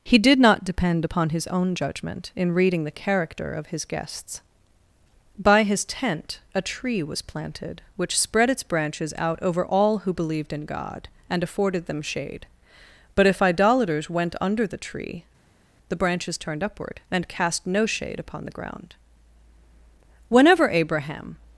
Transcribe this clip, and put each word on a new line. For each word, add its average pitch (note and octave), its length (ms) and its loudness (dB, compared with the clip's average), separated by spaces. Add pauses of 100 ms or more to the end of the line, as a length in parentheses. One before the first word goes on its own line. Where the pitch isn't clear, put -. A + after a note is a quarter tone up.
He - 140 6
did C4 220 6
not A3+ 260 6
depend E3+ 400 0
upon E3 260 0
his E3 180 -2
own F#3 280 0
judgment - 600 -8
in F3 180 0
reading F3+ 300 2
the D3+ 80 -6
character E3 640 -4
of D#3 140 -8
his - 180 -8
guests. - 560 -10 (960)
By G#3 260 6
his G3+ 220 0
tent - 540 -6 (140)
a G3 80 -2
tree A3+ 400 -4
was D3 200 -6
planted, - 600 -10 (140)
which - 240 -2
spread A#3 300 2
its C4 140 -2
branches D#3 540 -4
out E3 240 -2
over F3+ 220 0
all G#3 360 2
who F#3 140 -2
believed D#3+ 380 -4
in D3+ 140 -8
God, - 420 -10 (220)
and F3 140 0
afforded F3+ 420 -2
them D3+ 160 -6
shade. - 440 -8 (720)
But G3 120 6
if F#3+ 140 2
idolaters F#3+ 680 2
went E3+ 320 -2
under G#3+ 260 0
the - 100 -10
tree, - 480 -10 (640)
the F#3 60 -2
branches F3 420 -2
turned D#3 260 -6
upward, - 380 -10 (100)
and F3+ 160 -2
cast - 380 -4
no G3+ 200 2
shade - 340 -6
upon - 260 -12
the - 60 -12
ground. - 440 -14 (1300)
Whenever D4 420 8
Abraham D#3+ 680 -2 (200)